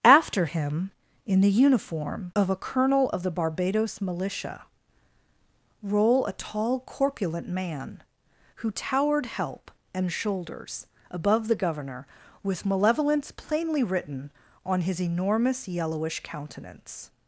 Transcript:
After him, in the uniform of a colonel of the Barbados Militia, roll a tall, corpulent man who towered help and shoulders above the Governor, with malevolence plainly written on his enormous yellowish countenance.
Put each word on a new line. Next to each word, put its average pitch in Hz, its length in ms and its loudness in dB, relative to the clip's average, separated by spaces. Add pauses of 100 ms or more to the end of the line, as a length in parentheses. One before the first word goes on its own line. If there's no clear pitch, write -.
After 240 420 8
him, 156 480 -2 (340)
in 190 160 4
the 202 100 6
uniform 185 840 2
of 196 160 2
a 190 60 2
colonel 269 540 2
of 175 140 -4
the 180 80 0
Barbados 180 720 -2
Militia, 185 600 -6 (1200)
roll 214 420 4
a - 80 -4
tall, 233 460 -4
corpulent 208 720 -4
man 175 540 -6 (540)
who 220 140 -4
towered 294 540 0
help - 460 -6 (220)
and 180 180 -2
shoulders - 760 -6 (240)
above 208 380 0
the 226 60 4
Governor, 143 520 -4 (360)
with 190 220 -4
malevolence 240 680 2
plainly 311 500 -2
written 147 480 -4 (340)
on 185 160 0
his 175 200 -2
enormous 202 680 0
yellowish 160 540 -2
countenance. - 920 -12 (160)